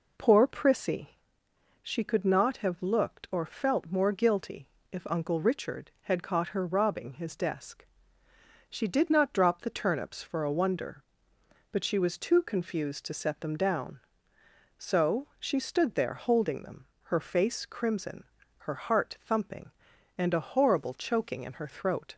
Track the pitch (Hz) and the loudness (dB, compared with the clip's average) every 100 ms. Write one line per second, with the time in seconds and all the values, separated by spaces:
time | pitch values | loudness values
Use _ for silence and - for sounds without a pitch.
0 | _ _ - 208 - - 277 262 - 156 | _ _ 6 8 6 4 2 2 -2 -4
1 | 147 _ _ _ _ _ _ _ - - | -8 _ _ _ _ _ _ _ -6 -6
2 | 214 214 190 190 233 - 196 180 180 220 | 0 0 4 4 2 0 -4 -2 -2 0
3 | 156 - - 180 160 - 269 233 160 185 | 0 -4 -6 -4 -4 -2 0 0 0 0
4 | 196 196 233 202 - - - _ _ 180 | 0 2 2 2 -4 -14 -16 _ _ -10
5 | - 170 160 165 180 285 - 131 135 _ | -4 -4 0 2 2 0 -6 -8 -12 _
6 | - 180 - 175 170 202 180 185 214 180 | -2 -2 0 -2 0 -4 -2 0 0 -2
7 | 120 131 165 - 170 139 - - _ _ | -10 -10 -10 -4 -4 -4 -14 -20 _ _
8 | _ _ _ _ - - _ - 208 240 | _ _ _ _ -20 -20 _ -4 0 2
9 | 339 302 285 - 180 - 226 - 202 147 | 4 4 4 4 2 2 -8 -2 -2 0
10 | 90 - - 160 147 151 190 185 - - | -4 -10 -8 -4 -2 0 0 0 -6 -12
11 | _ _ _ _ _ _ _ 202 - 202 | _ _ _ _ _ _ _ -4 -2 0
12 | 175 - - 349 339 190 170 165 147 139 | 0 -4 2 2 4 -4 -2 -4 -4 -6
13 | - 156 156 - 156 156 190 160 131 135 | -10 -4 -4 -4 -6 0 0 0 -4 -14
14 | _ _ _ _ _ _ _ _ - 180 | _ _ _ _ _ _ _ _ 0 4
15 | 156 226 285 _ - 269 - - 302 - | 4 2 -4 _ -2 -2 0 2 2 2
16 | 123 - - 233 180 139 - - - _ | -2 -2 2 2 2 -4 -10 -16 -20 _
17 | - 165 - 175 214 - - - 226 214 | -2 -2 0 2 2 0 -12 -4 -2 -2
18 | - - - _ _ _ - 139 - 220 | -6 -12 -18 _ _ _ -8 -8 0 0
19 | - - - 220 196 - - _ _ _ | 0 -10 -2 -2 -2 -12 -16 _ _ _
20 | _ - 180 165 - 262 277 170 127 - | _ -2 0 0 0 2 4 4 0 -8
21 | - 233 226 - 127 123 147 - 190 160 | -2 -2 -2 -8 -8 -10 -12 -4 -2 -2
22 | - | -6